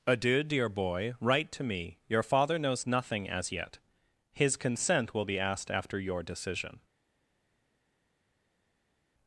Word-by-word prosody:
Adieu, 125 +2 +5
dear 145 -5 +1
boy; 100 +2 -2
write 130 +6 +3
to 150 - -7
me. 90 -8 -5
Your 110 -1 +3
father 140 +8 +3
knows 130 -5 -1
nothing 120 -5 -1
as 90 -1 -3
yet; - - -6 0.5
his 140 -2 +3
consent 120 -2 +1
will 105 -1 -1
be 100 -1 -1
asked 95 0 -2
after 100 - -2
your 95 -2 -3
decision." 85 - -6
115 Hz, 130 wpm, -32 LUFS, 95-130 Hz, 0.5 s, Adieu